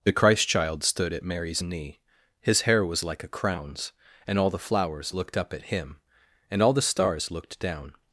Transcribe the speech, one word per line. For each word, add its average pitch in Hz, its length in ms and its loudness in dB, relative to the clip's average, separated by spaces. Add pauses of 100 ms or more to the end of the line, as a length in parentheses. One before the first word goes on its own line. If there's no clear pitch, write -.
The 95 100 4
Christ 107 340 6
child 80 360 0
stood 85 300 0
at 82 100 -8
Mary's 85 380 -4
knee, 85 400 -8 (420)
His 110 200 2
hair 110 240 4
was 82 180 -2
like 82 200 -6
a - 40 -12
crowns, 76 640 -6 (360)
And 101 120 2
all 98 100 4
the 90 100 -2
flowers 82 540 -2
looked 92 240 -4
up 90 160 -4
at 73 100 -10
him. 73 340 -6 (520)
And 101 140 2
all 123 100 6
the 135 80 2
stars 95 500 0
looked - 280 -10
down. 80 340 -6 (200)